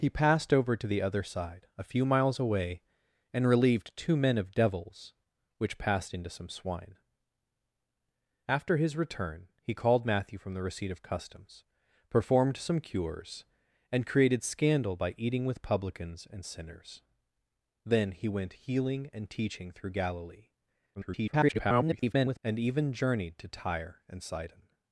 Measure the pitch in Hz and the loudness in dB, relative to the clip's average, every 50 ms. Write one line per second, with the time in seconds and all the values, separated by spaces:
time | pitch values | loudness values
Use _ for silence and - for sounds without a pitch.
0 | 147 135 _ - 151 151 160 160 - - 147 135 123 123 120 110 - 107 101 101 | 0 0 _ 2 4 4 4 4 4 4 4 4 4 2 -2 -2 0 0 0 2
1 | 92 98 95 101 92 - - 92 87 85 85 90 _ _ _ - - - - 123 | 2 0 0 -2 -4 -4 -6 -6 -6 -6 -10 -14 _ _ _ -14 -14 -2 0 0
2 | 131 135 135 131 131 135 123 - 127 117 104 98 90 87 90 - _ _ _ _ | 2 4 4 4 4 2 2 0 0 2 2 2 0 -2 -4 -8 _ _ _ _
3 | _ _ _ _ _ _ - 123 127 123 123 120 127 127 120 107 - - _ - | _ _ _ _ _ _ -2 2 4 6 6 6 6 6 4 2 0 -6 _ -6
4 | - - 165 147 135 131 123 110 95 95 - 117 113 107 95 87 85 - - - | 0 0 2 4 4 4 4 2 0 0 4 4 4 4 4 -2 -8 -10 -16 -20
5 | - - _ _ _ _ _ _ _ _ _ _ 110 104 - - - 107 101 95 | -20 -20 _ _ _ _ _ _ _ _ _ _ -4 -4 -2 -4 0 0 0 0
6 | - - - 90 87 85 - - 87 85 - - - 92 87 85 92 95 92 _ | -2 -4 -8 -8 -8 -10 -10 -12 -12 -12 -12 -8 -6 -6 -6 -6 -8 -14 -20 _
7 | _ _ _ _ _ _ _ _ _ _ _ _ _ _ _ _ _ _ _ _ | _ _ _ _ _ _ _ _ _ _ _ _ _ _ _ _ _ _ _ _
8 | _ _ _ _ _ _ _ _ _ - 131 147 - - 180 143 160 160 147 156 | _ _ _ _ _ _ _ _ _ -2 -2 -2 0 0 2 2 2 0 0 -4
9 | 165 - - - 95 82 80 85 90 _ _ _ _ - 110 - - 117 123 123 | -4 -4 -4 -6 -6 -6 -6 -10 -16 _ _ _ _ -6 -6 0 4 4 4 4
10 | 117 117 104 101 98 - - 95 - 98 92 95 92 92 - - 104 95 90 - | 4 2 0 0 0 -4 -12 -12 -10 -8 -6 -4 -4 -6 -4 -4 -6 -6 -6 -8
11 | - - 95 87 - - - 87 95 _ - - _ _ _ _ _ _ _ _ | -6 -6 -6 -6 -6 -12 -20 -20 -20 _ -20 -20 _ _ _ _ _ _ _ _
12 | _ _ - 117 104 - 131 127 131 135 127 - - - 170 165 - - - 98 | _ _ 0 0 2 4 4 4 4 2 0 -4 -4 -2 -2 -2 -2 -4 -4 -4
13 | 85 80 80 82 85 - - - - _ _ _ _ _ _ _ _ _ - 127 | -4 -4 -6 -10 -12 -14 -16 -16 -18 _ _ _ _ _ _ _ _ _ -4 -4
14 | 120 - - 139 135 127 127 117 - - - - 151 151 151 143 120 101 92 90 | -4 2 4 4 6 6 4 2 -2 -6 -2 0 2 2 4 2 0 -2 -2 -2
15 | 90 90 - - 113 120 123 123 127 131 123 - - - 107 95 98 92 - - | -2 -4 -2 -2 -2 -2 0 0 -2 -2 -4 -4 -2 0 0 0 0 -4 -8 -8
16 | 85 85 85 82 - - - 92 87 - - - 82 80 85 - - - - - | -10 -10 -10 -14 -16 -16 -16 -14 -14 -12 -12 -12 -14 -14 -16 -18 -18 -20 -20 -20
17 | _ _ _ _ _ _ _ _ _ _ _ _ _ _ _ _ _ 110 113 110 | _ _ _ _ _ _ _ _ _ _ _ _ _ _ _ _ _ 2 4 4
18 | 104 98 92 - - 107 101 101 95 90 - - - - 127 131 131 131 135 135 | 4 2 -2 -4 -4 -2 -2 -2 -4 -4 -8 -12 -8 -2 -2 0 0 0 -2 -4
19 | 139 147 - 110 107 - - - 110 107 - - 92 90 87 - - 98 92 98 | -8 -10 -10 -10 -10 -8 -4 -4 -4 -4 -4 -8 -12 -14 -12 -10 -10 -4 -2 -2
20 | 92 90 90 87 85 85 87 104 _ _ _ _ _ _ _ _ _ _ _ 98 | -2 -2 -2 -6 -10 -12 -14 -20 _ _ _ _ _ _ _ _ _ _ _ -12
21 | 98 - 90 - 110 107 - 151 151 143 - - - 101 117 120 139 160 160 - | -8 -8 -4 -2 -2 2 4 4 4 6 4 2 2 4 4 4 4 2 0 0
22 | - 117 - 139 131 120 127 - - 113 107 113 117 123 127 151 151 143 123 - | -2 0 2 2 2 2 0 -2 -4 -4 -2 0 0 0 0 0 0 0 0 0
23 | 131 131 123 110 90 82 80 - - 87 - - - 95 87 82 80 - - _ | 0 0 0 0 -2 -6 -8 -14 -16 -14 -14 -8 -4 -4 -4 -4 -6 -10 -14 _
24 | _ - 92 90 - - - 80 82 85 - - _ _ _ _ _ _ | _ -14 -14 -14 -10 -8 -8 -8 -8 -10 -14 -20 _ _ _ _ _ _